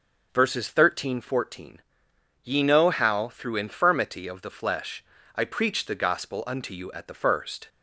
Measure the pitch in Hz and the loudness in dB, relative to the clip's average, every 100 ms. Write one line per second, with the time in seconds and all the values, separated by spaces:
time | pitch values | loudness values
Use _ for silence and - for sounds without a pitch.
0 | _ _ _ 123 127 123 110 - 170 - | _ _ _ 2 2 0 -2 4 4 4
1 | 139 127 - 127 - - 73 53 _ _ | -4 -4 0 -2 -2 -12 -16 -20 _ _
2 | _ _ _ _ - 143 143 147 175 - | _ _ _ _ -2 2 6 6 6 4
3 | 117 104 120 - 123 110 101 - 175 156 | 0 0 -4 -6 -4 -4 -4 2 4 4
4 | 107 95 90 92 101 - 107 85 - - | -2 -6 -10 -10 -12 -4 -2 -2 -6 -14
5 | _ _ _ - 117 - 220 - - 101 | _ _ _ -4 -4 -2 -2 -2 -6 -2
6 | 92 90 - 98 - 131 - 90 90 85 | -2 -2 -6 -8 -6 -8 -8 -10 -10 -12
7 | - 80 131 80 - - - _ | -16 -2 0 0 -2 -14 -16 _